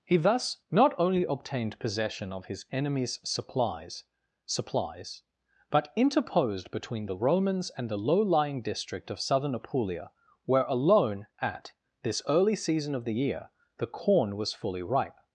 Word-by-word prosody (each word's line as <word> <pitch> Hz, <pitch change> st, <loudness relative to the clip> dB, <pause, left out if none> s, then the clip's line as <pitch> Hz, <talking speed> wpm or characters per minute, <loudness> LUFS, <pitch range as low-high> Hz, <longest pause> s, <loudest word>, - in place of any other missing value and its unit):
He 180 Hz, -, +4 dB
thus 205 Hz, +9 st, +2 dB
not 270 Hz, +7 st, +7 dB
only 180 Hz, +1 st, +3 dB
obtained 130 Hz, -7 st, -4 dB
possession 110 Hz, -3 st, -3 dB
of 95 Hz, -1 st, -10 dB
his 100 Hz, -, -9 dB
enemy's 130 Hz, -3 st, -1 dB
supplies -, -, -3 dB, 0.4 s
supplies, -, -, -4 dB, 0.5 s
but 150 Hz, 0 st, +2 dB
interposed 195 Hz, -, +2 dB
between 110 Hz, -1 st, -6 dB
the 95 Hz, -2 st, -5 dB
Romans 185 Hz, -, +2 dB
and 120 Hz, -3 st, -5 dB
the 105 Hz, -, -2 dB
low 155 Hz, -, +3 dB
lying 150 Hz, -, +2 dB
district -, -, -6 dB
of -, -, -7 dB
Southern 135 Hz, -1 st, +1 dB
Apulia, 110 Hz, -7 st, -4 dB, 0.4 s
where 130 Hz, +1 st, +4 dB
alone, 125 Hz, -, +3 dB
at, -, -, -5 dB, 0.3 s
this -, -, -1 dB
early 190 Hz, +8 st, +5 dB
season 160 Hz, -6 st, -1 dB
of 120 Hz, -1 st, -6 dB
the 115 Hz, -2 st, -2 dB
year, 135 Hz, +4 st, -2 dB, 0.3 s
the -, -, -3 dB
corn 165 Hz, -, +2 dB
was 105 Hz, 0 st, -2 dB
fully 90 Hz, -1 st, -5 dB
ripe. 85 Hz, -, -1 dB
135 Hz, 150 wpm, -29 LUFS, 110-175 Hz, 0.5 s, not